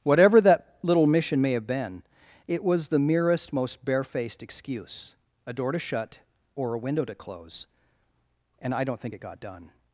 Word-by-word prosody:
Whatever 185 +10 +8
that 190 -4 +4
little 170 -3 +4
mission 155 -2 +2
may 135 -1 +2
have 115 -3 -3
been 125 -9 -6 0.4
it 170 +3 -4
was 175 -5 0
the 155 - +2
merest, 165 +4 +1
most 130 -2 -4
barefaced 130 -5 -4
excuse, - - -10 0.3
a 125 - -8
door 130 +1 -4
to 170 - -3
shut, 115 -8 -6 0.4
or 130 -4 -4
a 115 - -4
window 140 +6 -3
to 120 - -11
close, 80 -1 -12 0.9
and 130 - -5
I 135 - -1
don't 130 -4 -5
think 110 0 -10
it 105 - -15
got - - -15
done. - - -16
135 Hz, 180 wpm, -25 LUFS, 120-165 Hz, 0.9 s, Whatever